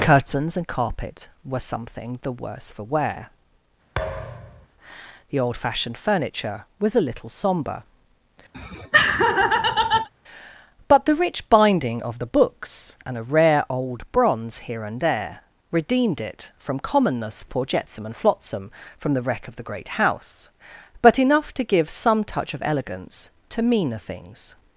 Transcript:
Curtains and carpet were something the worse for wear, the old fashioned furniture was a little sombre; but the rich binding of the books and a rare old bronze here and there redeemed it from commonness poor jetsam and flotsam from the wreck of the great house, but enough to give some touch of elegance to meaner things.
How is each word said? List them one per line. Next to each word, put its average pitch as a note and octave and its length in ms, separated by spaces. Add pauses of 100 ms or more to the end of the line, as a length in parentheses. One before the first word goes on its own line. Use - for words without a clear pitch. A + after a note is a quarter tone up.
Curtains D3 560
and E3+ 100
carpet - 600 (160)
were C3 140
something A2+ 640
the C3+ 80
worse A#2 440
for - 60
wear, A2+ 460 (2000)
the C#3+ 100
old A#2+ 160
fashioned A#2 440
furniture A#2 680 (160)
was G#3 160
a A3+ 60
little C#3+ 260
sombre; D#3 560 (3000)
but C#4 160
the D4+ 100
rich - 340
binding E3+ 540
of A#2 160
the - 80
books - 800
and B2+ 100
a A#2 160
rare D#3 380
old B2+ 420
bronze B2 460
here A2+ 280
and A2 160
there G#2 420 (280)
redeemed G#3+ 480
it - 380
from C3+ 220
commonness B2+ 680
poor C3+ 200
jetsam - 400
and A2+ 100
flotsam - 540 (260)
from D3 160
the C3 80
wreck A#2+ 260
of - 100
the - 120
great G2+ 200
house, - 600 (540)
but A#3+ 160
enough D4 340
to B3+ 100
give E3+ 280
some A3 320
touch - 320
of C3 100
elegance B2+ 640 (220)
to - 100
meaner G3 380
things. F2 560 (220)